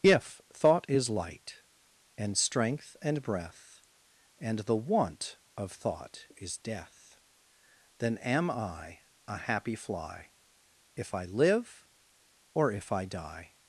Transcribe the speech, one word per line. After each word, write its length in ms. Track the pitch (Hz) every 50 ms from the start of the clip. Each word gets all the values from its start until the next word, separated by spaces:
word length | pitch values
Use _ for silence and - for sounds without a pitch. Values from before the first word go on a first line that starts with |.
| -
If 380 | 196 190 135 - - - - - _
thought 340 | - - - 156 160 175 - -
is 200 | 139 131 101 107
light 520 | 110 101 87 82 - - _ - - - _ _ _ _ _ _ _ _ _ _ _
And 200 | - 104 104 98
strength 600 | - - - - 135 113 113 135 143 - - - -
and 200 | - 147 151 147
breath 640 | 135 - 104 90 85 82 - - - - - - - _ _ _ _ _ _ _ _ _ _ _
And 200 | 170 113 113 107
the 160 | 101 - 113
want 640 | 110 113 156 214 220 135 82 76 - - - - - _ _ _
Of 160 | - 101 90
thought 560 | - - - 113 82 80 65 - - - - - -
is 220 | - 101 85 -
death; 640 | - - 110 110 92 82 - - - - - - - _ _ _ _ _ _ _ _ _ _ - _ _ _ _ _
Then 180 | 117 117 113
am 320 | - - 123 127 151 175 175
I 520 | - 120 107 95 82 82 80 82 85 - - _ _ _ _
A 100 | - 107
happy 380 | 95 - - 113 101 - 123 113
fly, 560 | - - - 101 85 80 78 87 85 82 - _ _ _ _ _ _ _ _ _ _ _ _ _
If 180 | - - - -
I 120 | 92 90
live, 640 | 87 95 113 147 180 208 233 240 - - - - _ _ _ _ _ _ _ _ _ _ _ _ _ _
Or 180 | 160 156 127
if 200 | 104 104 - - 107
I 100 | 95 95
die. 520 | 92 - 90 80 76 80 82 85 - _ _ _